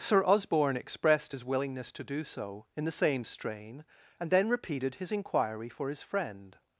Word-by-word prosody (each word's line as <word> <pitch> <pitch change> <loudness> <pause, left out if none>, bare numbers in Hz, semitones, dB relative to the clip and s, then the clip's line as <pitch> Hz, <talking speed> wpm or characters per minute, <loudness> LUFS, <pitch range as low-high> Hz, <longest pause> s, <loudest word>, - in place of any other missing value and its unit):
Sir 195 -2 +5
Osborne 160 -9 +4
expressed 150 +3 +2
his 135 -3 -7
willingness 130 -1 -2
to - - -9
do 145 +2 -3
so 105 -6 -9
in 150 - -2
the 160 - 0
same 135 -5 +2
strain, 110 +6 -8 0.4
and 175 - -4
then 190 +4 +6
repeated 140 - -1
his 185 - -6
inquiry 115 - -1
for 135 +3 -5
his 145 0 -5
friend. 100 - -5
140 Hz, 175 wpm, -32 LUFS, 120-170 Hz, 0.4 s, then